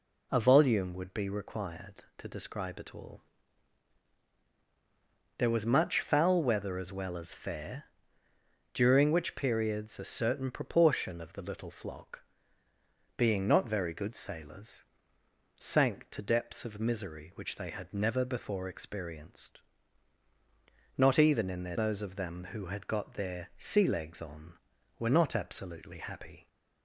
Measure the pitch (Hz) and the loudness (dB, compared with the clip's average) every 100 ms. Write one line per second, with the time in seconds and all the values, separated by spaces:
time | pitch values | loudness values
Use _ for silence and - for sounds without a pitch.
0 | _ _ _ 131 117 139 143 107 92 90 | _ _ _ 2 8 8 8 4 0 -6
1 | 90 - 98 101 - 110 95 82 - - | -6 -4 -4 -4 -6 -6 -6 -8 -14 -18
2 | - - 104 101 - 104 92 90 - 95 | -20 -14 -10 -10 -8 -6 -6 -6 -12 -12
3 | 87 87 _ _ _ _ _ _ _ _ | -12 -16 _ _ _ _ _ _ _ _
4 | _ _ _ _ _ _ _ _ _ _ | _ _ _ _ _ _ _ _ _ _
5 | _ _ _ - 120 117 107 135 180 - | _ _ _ 0 2 2 4 2 4 -2
6 | - 147 175 180 139 107 98 92 90 95 | 2 2 4 4 2 0 0 -4 -6 -6
7 | 95 87 80 - 101 80 76 131 - _ | -4 -6 -8 -8 -6 -6 -6 -10 -12 _
8 | _ _ _ _ _ _ _ - 123 135 | _ _ _ _ _ _ _ 2 6 6
9 | 147 165 - - 135 113 110 107 107 - | 6 2 0 -2 0 2 0 -2 -4 -6
10 | 95 - 117 139 131 - 135 170 165 - | -4 0 0 0 -4 -6 0 6 6 6
11 | - 85 82 - 92 92 90 - 107 67 | -4 -6 -8 -8 -8 -8 -10 -10 -10 -10
12 | - - _ _ _ _ _ _ _ _ | -14 -18 _ _ _ _ _ _ _ _
13 | _ - 117 101 98 160 147 104 87 82 | _ 0 2 2 4 2 2 -2 -2 -2
14 | 101 - - 85 73 92 110 - _ _ | -4 -4 -6 -6 -10 -14 -14 -16 _ _
15 | _ _ _ _ _ _ - 156 131 101 | _ _ _ _ _ _ 2 4 4 0
16 | - - 104 117 - - 117 104 113 113 | -12 -10 0 0 0 -8 -8 -2 -2 -2
17 | 98 78 80 - 95 - 90 - 92 101 | -4 -10 -14 -10 -10 -8 -8 -8 -6 -2
18 | 107 120 127 123 - 98 92 - - 101 | 0 0 -2 -4 -4 -4 -6 -8 -8 -6
19 | 87 78 78 - - - _ _ _ _ | -6 -8 -14 -16 -18 -20 _ _ _ _
20 | _ _ _ _ _ _ _ _ _ - | _ _ _ _ _ _ _ _ _ 4
21 | 131 131 156 131 92 90 90 87 110 104 | 6 8 6 4 0 -2 -2 0 0 0
22 | 101 98 87 87 90 107 90 101 - 110 | -4 -4 -4 -6 -8 -8 -6 -6 -2 -4
23 | - - 95 90 87 - - 214 170 90 | -4 -6 -4 -6 -10 -4 4 6 6 2
24 | 80 - 78 76 82 - _ _ _ _ | -4 -10 -10 -10 -16 -18 _ _ _ _
25 | 117 151 156 107 98 - 92 85 85 85 | 2 4 4 0 -2 -6 -6 -10 -12 -10
26 | - - 85 80 _ _ _ _ | -10 -10 -14 -16 _ _ _ _